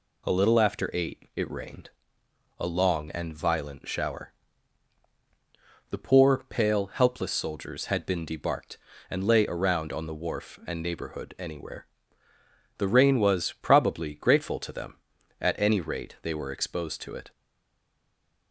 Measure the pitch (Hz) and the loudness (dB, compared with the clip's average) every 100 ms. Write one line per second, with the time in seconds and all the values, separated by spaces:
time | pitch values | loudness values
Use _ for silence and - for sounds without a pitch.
0 | _ _ - 92 104 117 110 - 98 90 | _ _ -2 2 4 4 2 0 -4 -2
1 | 82 - - - 90 69 64 71 - _ | -4 -8 -10 -6 -4 -6 -10 -14 -18 _
2 | _ _ _ _ _ _ 87 85 92 80 | _ _ _ _ _ _ -2 2 2 2
3 | 76 - 82 78 87 82 73 67 - - | -2 -6 -6 -2 0 0 -4 -10 -8 -4
4 | 76 67 - _ _ _ _ _ _ _ | -4 -6 -12 _ _ _ _ _ _ _
5 | _ _ _ _ _ _ _ - _ 98 | _ _ _ _ _ _ _ -20 _ -10
6 | - 135 135 131 - - 107 107 101 - | 6 8 8 4 -2 0 2 2 -2 2
7 | 127 - 95 - 82 78 - 73 - 95 | 2 2 -6 -4 -6 -6 -10 -10 -4 -4
8 | - 90 80 80 82 69 _ - _ - | -2 -4 -4 -4 -4 -4 _ -20 _ -20
9 | - 92 101 113 107 85 95 87 78 71 | -8 -2 2 4 2 0 0 0 -2 -6
10 | 80 80 82 71 - - - 85 85 85 | -6 -6 -6 -6 -8 -14 -8 -4 -4 -6
11 | 69 - 67 - 87 73 - - - _ | -8 -8 -12 -10 -10 -8 -10 -14 -16 _
12 | _ _ _ _ _ _ _ - 98 120 | _ _ _ _ _ _ _ -4 4 6
13 | 139 135 101 95 - - - 143 117 82 | 6 4 4 2 -2 -10 4 6 6 -2
14 | 78 73 - 151 - 78 - 67 53 - | -8 0 2 2 2 -6 -6 -8 -10 -14
15 | _ _ _ _ 90 - 104 104 78 67 | _ _ _ _ -2 2 2 2 0 -6
16 | 55 - 82 78 69 67 - 90 82 - | -8 -8 -6 -4 -4 -6 -4 -4 -4 -8
17 | - 62 - _ _ _ _ _ _ _ | -10 -10 -12 _ _ _ _ _ _ _
18 | _ _ _ _ _ | _ _ _ _ _